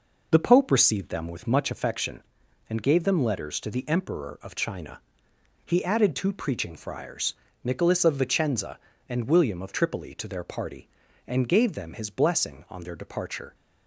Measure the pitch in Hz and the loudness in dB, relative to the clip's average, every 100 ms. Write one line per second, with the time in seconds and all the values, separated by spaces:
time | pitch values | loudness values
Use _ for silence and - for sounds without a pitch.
0 | _ _ _ 160 - 254 277 127 - 101 | _ _ _ 4 8 8 8 4 4 2
1 | 87 85 85 85 - 131 - - 120 - | -2 -6 -6 -6 0 0 0 -2 -4 -2
2 | - - _ _ _ _ _ 113 131 170 | -8 -8 _ _ _ _ _ -2 2 4
3 | 165 185 120 92 76 - 110 117 131 170 | 4 2 2 0 -4 -6 -4 -6 -2 -2
4 | 190 85 71 - 113 - - 95 76 - | -2 -6 -6 -10 -12 -6 -6 -6 -10 -14
5 | _ _ _ _ _ _ - 175 175 220 | _ _ _ _ _ _ -2 -2 0 2
6 | 208 - 190 - - 120 87 82 - 71 | 2 2 -4 -2 -4 -4 -6 -8 -10 -10
7 | 64 - - - _ _ 123 127 170 180 | -12 -6 -6 -8 _ _ -6 0 2 4
8 | 165 139 131 - 156 117 69 - _ _ | 4 2 -2 0 0 -2 -4 -12 _ _
9 | _ 123 113 175 135 87 95 - - 92 | _ -4 2 4 4 -2 -6 -2 -2 -2
10 | 71 - - 92 - - 87 69 - _ | -8 -10 -8 -6 -6 -6 -6 -8 -18 _
11 | _ _ - 127 120 190 240 147 80 - | _ _ -4 -2 4 4 2 -2 -10 -8
12 | 104 - 156 175 78 71 - 92 87 85 | -8 2 2 2 -2 -6 -14 -10 -8 -10
13 | 98 - 90 - 69 _ _ _ | -8 -6 -6 -8 -12 _ _ _